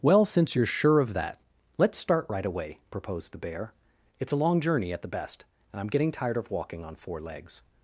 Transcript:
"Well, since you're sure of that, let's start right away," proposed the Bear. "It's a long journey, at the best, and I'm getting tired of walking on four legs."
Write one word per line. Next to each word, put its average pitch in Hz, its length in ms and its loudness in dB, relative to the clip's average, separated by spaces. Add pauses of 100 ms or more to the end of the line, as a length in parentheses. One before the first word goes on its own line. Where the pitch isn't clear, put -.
"Well, 196 220 8
since 170 300 2
you're 123 100 4
sure 151 340 4
of 117 140 0
that, 80 240 -4 (400)
let's 180 180 2
start - 320 0
right 95 180 -2
away," 85 340 -4 (100)
proposed 92 440 -6
the - 40 -14
Bear. 87 380 -8 (420)
"It's - 160 -2
a 143 80 0
long 170 180 2
journey, 147 320 0
at 87 120 -6
the 87 100 -10
best, - 320 -8 (300)
and 101 60 -8
I'm 104 100 -4
getting 147 200 2
tired 120 280 -4
of 113 120 -6
walking 85 360 -6
on 80 100 -12
four 82 240 -10
legs." 78 440 -12 (200)